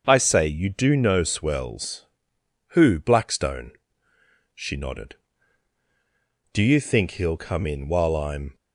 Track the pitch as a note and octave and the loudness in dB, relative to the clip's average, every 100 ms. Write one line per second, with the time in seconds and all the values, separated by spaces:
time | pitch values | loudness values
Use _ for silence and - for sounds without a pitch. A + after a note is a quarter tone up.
0 | - C3 - F#2 D#2 D#2 G2 G2 C3 D3 | 4 4 4 2 2 -2 -4 0 0 2
1 | A2+ F#2+ E2 - D#2 C#2 B1 G#1+ - - | 2 2 0 -4 -4 -4 -6 -10 -12 -14
2 | _ _ _ _ _ _ _ F3 D#3 E2 | _ _ _ _ _ _ _ 4 4 4
3 | - A#2 - - D2 C2 B1 _ _ _ | 2 2 2 -6 -4 -6 -14 _ _ _
4 | _ _ _ _ _ - - C#2 C2+ B1+ | _ _ _ _ _ -14 -10 -8 -8 -10
5 | G#1+ - _ _ _ _ _ _ _ _ | -14 -20 _ _ _ _ _ _ _ _
6 | _ _ _ _ _ - G#2+ D3 - A#2+ | _ _ _ _ _ 0 2 2 2 2
7 | F2+ - F2 E2 - F2 E2+ C#2+ C#2 F2 | 2 -2 -4 -4 -4 -4 -4 -6 -2 0
8 | E2 D#2 D2 D2 C#2 - _ | 0 -2 -4 -8 -10 -14 _